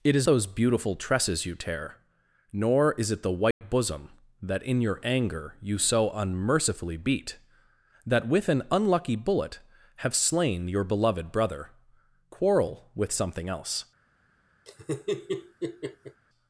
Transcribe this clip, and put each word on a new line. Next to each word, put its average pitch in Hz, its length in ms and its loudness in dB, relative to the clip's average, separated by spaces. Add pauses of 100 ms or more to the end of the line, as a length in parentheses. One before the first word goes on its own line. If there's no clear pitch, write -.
It 143 120 4
is 135 120 4
those 123 220 4
beautiful 110 480 2
tresses 107 520 -2
you 87 100 -8
tear, 80 400 -8 (560)
nor 123 400 4
is 110 180 -2
it 107 140 -2
the 92 80 0
white 101 380 0
bosom 90 400 -2 (300)
that 95 220 -4
in 127 180 0
your 107 220 0
anger 98 580 -2
you 101 200 -2
so 113 320 2
unmercifully 95 840 0
beat, 110 420 -4 (680)
that 113 220 2
with 175 200 2
an 135 220 2
unlucky 175 460 2
bullet 113 420 -2 (400)
have - 160 -2
slain 110 540 0
your 98 160 0
beloved 98 480 0
brother; 90 400 -2 (580)
quarrel 151 640 0
with 104 160 -2
something 90 380 -2
else. - 380 -6 (2750)